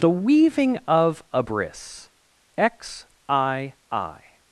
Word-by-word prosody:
THE 165 - +6
WEAVING 275 - +3
OF 165 0 +2
A 130 - 0
Bris. 110 -4 -7 0.4
X - - -2 0.2
I 135 -1 -1 0.2
I. - - -8
165 Hz, 105 wpm, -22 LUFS, -, 0.4 s, THE